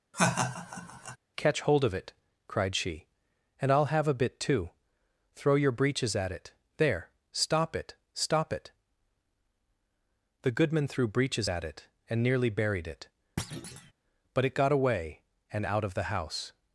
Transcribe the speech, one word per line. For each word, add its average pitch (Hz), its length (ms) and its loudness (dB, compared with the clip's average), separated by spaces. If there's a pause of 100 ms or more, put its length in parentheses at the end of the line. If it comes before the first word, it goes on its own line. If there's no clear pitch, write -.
(1300)
"Catch - 260 0
hold 147 220 4
of 107 100 2
it," - 200 -8 (340)
cried 95 280 -2
she, 82 320 -4 (520)
"and 139 120 2
I'll 143 140 4
have 151 220 2
a 147 60 2
bit 123 260 0
too. 101 300 0 (640)
Throw 143 220 2
your 143 160 4
breeches 135 420 0
at 95 180 -2
it - 220 -12 (240)
there, 120 320 2 (220)
stop - 420 0
it - 220 -8 (180)
stop - 380 0
it!" - 200 -8 (1700)
The 131 100 0
goodman 151 360 2
threw 123 200 0
breeches 120 420 0
at 87 160 -2
it - 240 -10 (220)
and 113 120 0
nearly 123 280 2
buried 104 380 -2
it, - 200 -12 (1300)
but 127 120 0
it 131 100 -2
got 139 180 4
away 113 500 0 (280)
and 104 140 -2
out 104 200 0
of 95 100 -6
the 98 100 -2
house. 90 480 -6 (220)